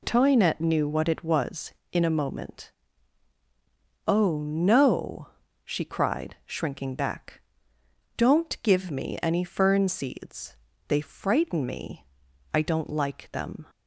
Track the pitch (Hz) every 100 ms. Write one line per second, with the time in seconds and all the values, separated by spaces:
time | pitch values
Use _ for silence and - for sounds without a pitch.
0 | - 233 277 262 180 - 165 160 147 156
1 | 160 160 160 156 120 - - _ _ 175
2 | 170 156 139 - - - - _ _ _
3 | _ _ _ _ _ _ _ _ _ _
4 | - 208 202 151 151 156 175 240 285 170
5 | - - - _ _ _ - - 160 -
6 | 135 - - - - - 151 135 135 131
7 | 139 - - - _ _ _ _ _ _
8 | _ - 240 311 330 - 226 185 190 135
9 | - - 165 170 180 - 190 196 190 -
10 | 131 - - - - - _ _ _ 147
11 | - - 190 254 339 165 123 - - 165
12 | _ _ _ _ _ 156 156 160 - 156
13 | 143 - - - 73 - 151 _